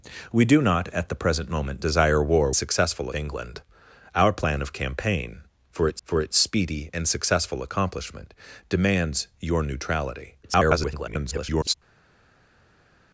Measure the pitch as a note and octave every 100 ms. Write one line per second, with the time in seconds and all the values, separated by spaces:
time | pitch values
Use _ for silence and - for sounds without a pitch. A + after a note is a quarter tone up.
0 | - - - A#2 A#2 D3 B2 E2+ E2+ F2+
1 | - - F2+ D#2+ C#2+ D#2 C#2 C2 D#2 D#2
2 | D#2 D2+ D2 E2 C#2 C2+ - - F2 -
3 | C2 D2+ D2 C#2 A#1+ A#1+ _ _ - -
4 | - F2 G2+ G2 E2 D2 C#2 - C2+ C2
5 | G#2+ F2+ A#1+ - - _ _ - D#2+ -
6 | - E2 D2+ - - A2 E2 D#2 D2 E2+
7 | D#2+ - - F2+ - C2 B1+ - F#2+ C2+
8 | - - - - - - _ F2+ G2 F#2+
9 | E2 D2 - _ E2+ E2+ D2 C2 - D#2+
10 | C2+ - - _ - F2+ E2 C#2+ C#2+ C#2
11 | - D2 C2+ C2+ C2 D#2 - - _ _
12 | _ _ _ _ _ _ _ _ _ _
13 | _